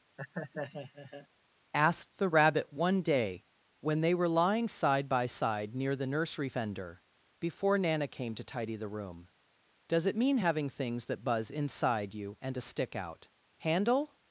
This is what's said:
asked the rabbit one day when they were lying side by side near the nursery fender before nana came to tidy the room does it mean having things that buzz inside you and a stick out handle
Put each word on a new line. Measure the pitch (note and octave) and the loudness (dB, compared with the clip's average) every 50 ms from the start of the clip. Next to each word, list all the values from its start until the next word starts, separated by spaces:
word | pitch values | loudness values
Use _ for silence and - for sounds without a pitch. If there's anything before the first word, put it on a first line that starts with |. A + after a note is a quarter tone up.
| _ _ _ - C#3 - _ F3 D#3 C3+ _ D#3+ C#3+ C3 - D3+ C3 C#3 _ D3 C3+ C3 - C#3+ - _ _ _ _ _ _ _ _ _ - | _ _ _ -14 -14 -10 _ -10 -10 -8 _ -8 -8 -8 -10 -12 -14 -12 _ -18 -18 -16 -16 -18 -18 _ _ _ _ _ _ _ _ _ 2
asked | D3 D3+ E3 - - - _ _ | 4 4 4 4 0 -10 _ _
the | - G3 F#3 | -2 0 6
rabbit | D#3+ D#3 D3+ D#3 C#3+ D3+ - - | 6 8 8 8 4 2 -2 -2
one | D3 C3+ E3+ F3+ G3 F#3+ | -4 0 2 2 2 2
day | D#3+ E3+ D3 C3 A2+ G2 F#2 F2+ _ _ _ _ _ _ _ _ | 4 4 4 4 2 0 -2 -8 _ _ _ _ _ _ _ _
when | - D3+ D#3 D#3 | 0 0 2 4
they | D#3+ E3 F3+ | 4 2 2
were | F3 F3+ | 2 2
lying | E3+ E3 E3 E3+ F#3 G#3 A#3 A#3 | 2 4 4 4 4 2 0 -2
side | - - - - D3 C3+ C#3 C#3+ C3 | -4 -2 0 2 4 4 2 2 2
by | C3+ B2+ B2 | 2 2 2
side | B2 - - C#3 A#2 G#2+ G#2 G#2+ G#2+ A2+ | 0 -2 -2 0 0 0 -2 -4 -4 -4
near | C3 C3+ C3+ C#3 | -2 -2 -2 0
the | C3 C3+ | -2 -2
nursery | C3 C#3 D3+ E3 D#3 - - C#3+ | -2 0 -2 -2 -2 -4 -4 -4
fender | C3 - C3 A2+ G#2+ G2 F#2+ F#2 E2+ E2+ - _ _ _ _ _ _ _ _ | -2 -2 -2 -2 -2 -4 -6 -8 -10 -12 -16 _ _ _ _ _ _ _ _
before | E3 E3+ - - G3 G3 G3 G3 | -6 -6 -4 0 2 2 4 4
nana | F#3+ E3 D#3+ D#3 D3 | 4 2 2 0 0
came | C3+ - - B2+ A#2 A2+ | -4 -4 -6 -6 -6 -4
to | A2 A#2+ | -6 -10
tidy | - - B2+ A#2 G#2+ A2+ | -8 -6 -4 -4 -4 -4
the | G#2 G#2+ G2+ | -6 -6 -6
room | G#2 G#2+ G2+ F#2 E2+ E2+ F#2 _ _ _ _ _ _ _ _ _ _ _ _ | -6 -6 -8 -8 -10 -12 -16 _ _ _ _ _ _ _ _ _ _ _ _
does | - E3 E3+ D#3 | 0 0 2 2
it | F#3+ - | 0 0
mean | G3+ B3 C#4 C#4+ | 2 2 2 2
having | B3 G3 E3+ D3+ D3+ D3 C#3 | 2 2 2 2 0 -2 -4
things | - - C3+ A#2+ A#2+ A#2+ - | -4 -4 -4 -2 -2 -4 -4
that | - B2+ G2 A2 | -6 -6 -4 0
buzz | B2+ A#2 A2+ A2+ - | 0 0 0 -2 -4
inside | - D3+ D3 C#3 - - - C3 A#2 A2 G#2 G2+ G2 | -4 -4 -4 -4 -2 -2 0 0 2 0 -2 -4 -6
you | G#2 G2+ G2+ G#2 _ | -8 -8 -8 -10 _
and | - C3+ B2+ | -8 -6 -6
a | B2 | -6
stick | - - - - C3 - - | -8 -6 -4 -4 -4 -2 -4
out | A2 F#2 E2+ E2 - - - _ _ _ _ _ | -8 -8 -8 -10 -12 -18 -20 _ _ _ _ _
handle | _ - D#3+ D#3+ F3+ G#3 A#3 B3 C#4 D4+ - _ _ _ _ | _ -2 0 0 2 2 2 2 2 0 -4 _ _ _ _